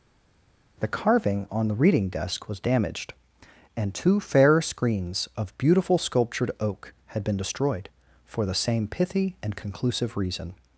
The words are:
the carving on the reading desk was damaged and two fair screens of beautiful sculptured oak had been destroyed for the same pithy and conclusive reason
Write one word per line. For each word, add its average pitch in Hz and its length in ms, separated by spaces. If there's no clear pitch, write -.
the 113 80
carving 107 640
on 110 160
the 107 80
reading 123 340
desk 82 380
was 101 140
damaged 113 520
and 101 180
two 196 280
fair 147 400
screens 98 640
of 107 200
beautiful 175 420
sculptured - 640
oak 107 320
had 104 180
been 104 120
destroyed 95 520
for - 200
the 92 100
same 113 320
pithy 190 560
and 104 140
conclusive 113 580
reason 90 380